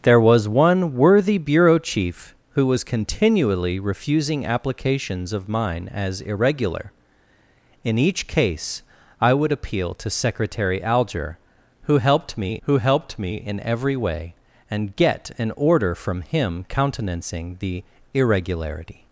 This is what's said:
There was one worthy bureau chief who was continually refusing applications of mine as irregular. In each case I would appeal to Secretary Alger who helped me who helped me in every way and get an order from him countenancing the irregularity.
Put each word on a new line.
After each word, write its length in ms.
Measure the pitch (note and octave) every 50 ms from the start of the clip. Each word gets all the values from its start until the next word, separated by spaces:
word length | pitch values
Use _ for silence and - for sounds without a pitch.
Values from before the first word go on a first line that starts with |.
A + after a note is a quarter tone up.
| -
There 160 | B2 A#2+ A#2+
was 300 | A2+ A2+ A#2 A#2 G#2 G#2+
one 460 | G#2+ B2+ D#3 E3+ F3+ F#3 F3+ D#3+ C3
worthy 420 | B2 C3+ F3 G3 G#3 F#3 G3+ G#3
bureau 400 | F#3+ D3+ C#3+ C#3+ D#3+ F3 E3+ E3
chief 560 | D#3+ D#3+ - - A#2+ F#2 F2 E2+ - - - _ _ _ _ _
who 120 | C#3 C3+
was 180 | C3 B2+ B2 -
continually 960 | - B2+ A2+ G#2 - - - G#3 A3 A3+ G3+ D3 G#2+ G2 F2+ F2+ F2+ F2+ F#2+
refusing 680 | G2 G2+ F#2+ - - D3 D3 D#3+ D3 C#3+ D#3+ C#3+ A2
applications 840 | - A#2 A#2+ - C#3 B2+ - - C3 C3+ C#3 - - G2 F2+ F2+ F2+
of 160 | G#2+ G2+ F#2+
mine 440 | G#2 G#2+ A2+ A2+ F#2+ E2 E2+ F2+ G2 -
as 280 | G2+ G2 F#2+ F#2+ G2
irregular. 720 | - G2 G#2+ G2 A#2 C3+ D3+ C#3 A#2 F2+ D#2+ - - - _ _ _ _ _ _ _ _ _ _ _ _ _ _ _ _ _ _ _
In 160 | A#2+ A2 A2+
each 260 | C3+ F#3 F#3+ - -
case 560 | - - E3 C3 F#2+ D#2+ D2 - - - - _ _ _ _ _ _ _ _
I 140 | A#2 A#2+ C3
would 160 | C#3+ D3+ D3+
appeal 420 | D3+ - - - - G2 F2+ F2 F#2
to 160 | - - G#2+
Secretary 760 | - - - A#2 - - A2+ G2+ - - G#2 F#2 F#2 F#2+ -
Alger 540 | A2 A#2+ B2 A#2+ G2+ - A#2 D2 D2+ E2 _ _ _ _ _ _ _ _ _ -
who 160 | - D3 C#3
helped 360 | G#2 C#3 C#3+ D#3 - - -
me 240 | A#2 G2 F#2 F2+ -
who 160 | - - C#3+ C3
helped 380 | G2+ C3 C3+ D#3 - - -
me 240 | - G2+ F2+ A2 - -
in 160 | G#2 G#2 G2
every 340 | - A#2 A#2 A#2 C3 C#3 C#3
way 400 | C3 A2+ F2+ D#2+ D#2+ D#2+ E2 - _ _ _ _ _ _ _
and 280 | G#2+ G#2 G#2+ G2+ G2
get 340 | - E3+ D3+ A2 - _ - - -
an 140 | A#2 A2 -
order 400 | - C#3+ D3+ F3 D3+ G#2 F2+ E2+
from 280 | - - - F2+ F2+
him 420 | F2 - - D#3+ C3 F#2+ E2+ F2 F2+
countenancing 920 | _ - C#3 C#3 C#3 - - A2+ F#2+ F2 E2+ D#2+ - - E2+ E2 F2 F2+ F2+
the 240 | G2+ F#2+ F2+ F2 - _ _ _ _ _
irregularity. 840 | - C3+ C3 A#2 G#2+ F#2+ E2+ F#2 F2+ E2 E2 D2+ D2+ D#2 E2 - - _ _ _